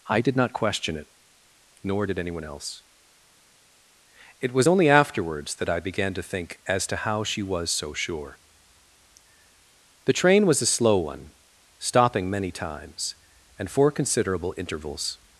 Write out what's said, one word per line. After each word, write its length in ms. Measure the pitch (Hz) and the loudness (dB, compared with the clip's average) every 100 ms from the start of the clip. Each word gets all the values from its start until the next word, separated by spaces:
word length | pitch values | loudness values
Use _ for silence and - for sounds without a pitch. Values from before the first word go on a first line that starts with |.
| - | 0
I 140 | 101 | 0
did 140 | 123 | 2
not 180 | 131 120 | 2 0
question 440 | - 110 - - 78 | 0 -2 -2 -6 -8
it; 100 | 76 _ _ _ _ _ _ _ | -10 _ _ _ _ _ _ _
nor 240 | 98 98 | -4 -2
did 120 | 98 90 | -2 -4
anyone 280 | 87 85 | -6 -8
else. 380 | 78 73 - - _ _ _ _ _ _ _ _ _ _ _ _ _ - - _ | -10 -12 -14 -14 _ _ _ _ _ _ _ _ _ _ _ _ _ -20 -20 _
It 140 | 127 | -2
was 160 | 131 139 | 2 4
only 200 | 190 151 | 6 8
afterwards 680 | 143 143 - 82 76 73 | 6 6 -2 -4 -6 -8
that 140 | - - | -6 -2
I 100 | 87 | -2
began 340 | 92 92 98 | -2 -2 -2
to 100 | 92 | -4
think 380 | - 95 85 - - | -6 -6 -6 -10 -4
as 220 | 95 - | -2 -2
to 80 | 95 | -4
how 260 | 113 107 | -2 -2
she 180 | 107 - | -4 -6
was 300 | 98 90 85 | -4 -4 -2
so 220 | - 76 | -4 -6
sure. 460 | 73 - 80 71 - _ _ _ _ _ _ _ - _ _ _ _ _ _ _ _ | -8 -6 -8 -10 -16 _ _ _ _ _ _ _ -20 _ _ _ _ _ _ _ _
The 80 | - | 0
train 340 | 131 180 196 202 | 4 6 6 6
was 140 | 139 | 2
a 60 | 113 | 0
slow 300 | - 113 101 | 2 4 4
one, 340 | 76 67 69 _ _ _ _ _ | 0 -8 -16 _ _ _ _ _
stopping 500 | - 123 123 107 92 | 2 4 4 2 -2
many 220 | 101 95 | -2 -4
times 640 | - 85 73 76 - - - _ _ _ - | -6 -8 -8 -14 -10 -10 -10 _ _ _ -10
and 120 | 95 | -4
for 200 | - 143 | 2 2
considerable 640 | 147 139 - 95 92 90 - | 2 -2 0 0 -2 -4 -8
intervals. 600 | 92 80 73 71 - - _ | -8 -8 -8 -8 -10 -10 _